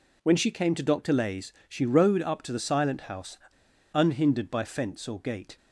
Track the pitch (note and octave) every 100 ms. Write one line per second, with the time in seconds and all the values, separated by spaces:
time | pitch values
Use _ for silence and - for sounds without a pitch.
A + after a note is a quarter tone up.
0 | _ _ D#3 E3+ A#3 - F3 D#3+ C#3+ D3
1 | - C3+ A2 F#2+ - _ _ - B2 C#3
2 | G3 G3 E3 D#3 - A#2+ - C#3+ D3 C3
3 | - F#2+ - - - _ _ _ _ D3+
4 | E3 C3 D3+ A#2+ G#2 A#2+ A2 - A2+ -
5 | - G#2 B2+ G#2+ F#2 - _